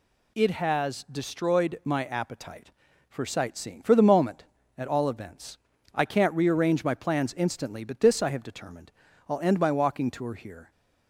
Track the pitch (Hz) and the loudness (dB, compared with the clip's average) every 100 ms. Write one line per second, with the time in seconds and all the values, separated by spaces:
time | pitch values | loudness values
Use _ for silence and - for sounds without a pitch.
0 | _ _ _ - 214 170 170 151 143 127 | _ _ _ 0 0 2 -2 0 -2 -6
1 | - 139 - - 170 175 170 - 143 139 | -10 -10 -10 -6 0 2 0 -4 -4 -4
2 | 127 123 117 117 - 80 - _ _ _ | -2 -6 -6 -12 -16 -18 -20 _ _ _
3 | _ - 127 - 127 - - 92 - 233 | _ -8 -4 -4 -4 -8 -14 -10 4 6
4 | 208 190 120 - - _ _ - 131 147 | 8 6 4 -6 -20 _ _ -14 -4 -2
5 | 147 110 101 - - - _ _ _ - | -2 -4 -14 -16 -20 -20 _ _ _ -4
6 | 147 208 190 165 175 160 165 160 147 123 | 0 2 2 4 2 4 2 2 0 -4
7 | - 151 131 - 175 - 123 110 110 127 | -2 -2 -2 -2 -4 -2 -8 -10 -12 4
8 | 226 - 156 135 117 - 95 87 82 _ | 4 4 -4 -4 -10 -16 -16 -18 -20 _
9 | _ _ - 147 170 190 165 143 143 - | _ _ -10 -2 2 4 2 2 -2 0
10 | 131 - 123 110 104 82 82 _ _ _ | -4 -4 -10 -10 -16 -18 -20 _ _ _